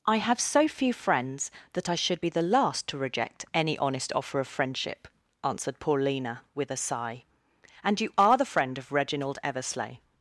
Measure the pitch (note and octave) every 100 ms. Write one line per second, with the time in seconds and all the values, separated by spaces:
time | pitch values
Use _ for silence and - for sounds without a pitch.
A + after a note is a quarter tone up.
0 | - A3 A3 A#3+ - C#4+ D4+ - C4 A#3
1 | - C#3+ B2+ C#3 - - - - - E3+
2 | - F3 F3 E3 E3+ B3 G#3 - - C#3+
3 | C3+ A#2+ A2+ _ - E3 D#3 D3+ C#3 C3
4 | - C3+ - C#3 C3 - C3 C3 - -
5 | - _ _ _ C#3 C3 - C3 - C#3
6 | C#3 C3+ B2+ A#2 _ C#3+ C#3 C3 - B2
7 | A#2 A#2 _ _ _ _ _ - F#3+ G3+
8 | A3 - G3+ B3 C#4 E3+ C3 C3 C3 C#3+
9 | C#3 C#3+ C3+ C#3 C#3+ C3 - C3 A2+ B2
10 | _ _